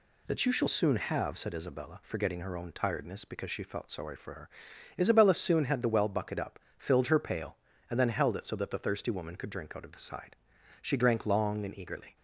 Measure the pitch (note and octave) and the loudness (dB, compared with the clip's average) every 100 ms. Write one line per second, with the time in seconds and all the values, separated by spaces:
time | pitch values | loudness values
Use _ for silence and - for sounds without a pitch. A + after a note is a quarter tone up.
0 | _ _ - G#2+ B3 B3 - - D#3+ A#2 | _ _ -4 0 0 2 0 4 4 2
1 | - D3+ E2+ - - E2 E2+ D2 D2 F2+ | 0 -2 -2 -4 -6 -4 -6 -8 -10 -14
2 | - G#2+ G2 F2 F#2 F2+ F2 - G2 E2 | -8 -2 -2 -2 -6 -6 -8 -2 -2 -2
3 | - F#2+ - - F#2+ - F#2+ G2+ - - | -6 -10 -10 -8 -6 -6 -6 -8 -8 -8
4 | D#2 C#2 - D2+ D2+ - - - - - | -8 -8 -12 -14 -16 -18 -20 -20 -16 -2
5 | F#3 A3 G3+ F3 - E3 C3 C3+ A#2 G#2+ | 4 8 8 6 2 2 2 0 2 2
6 | G#2 F#2+ - F2+ - - _ _ - C3 | 2 0 -4 -6 -6 -10 _ _ 4 4
7 | B2 D#3 - F2 D#2 - _ _ _ A#2+ | 6 2 2 -4 -4 -14 _ _ _ 0
8 | B2 A2 C#3 F#2+ - G2 G2 F#2+ - G2+ | 2 2 2 0 -4 -4 -2 -2 -2 -2
9 | - G2 E2 E2+ A2+ F#2+ D#2 - D2+ D#2 | -2 -4 -6 -8 -6 -6 -8 -12 -12 -14
10 | - - - - _ _ - - - C3 | -10 -10 -12 -20 _ _ -20 -12 -4 4
11 | B2 A2+ G#2 G2+ G#2+ G#2+ G2+ G2 F2+ E2+ | 4 4 4 4 4 0 -4 -6 -8 -8
12 | - _ | -10 _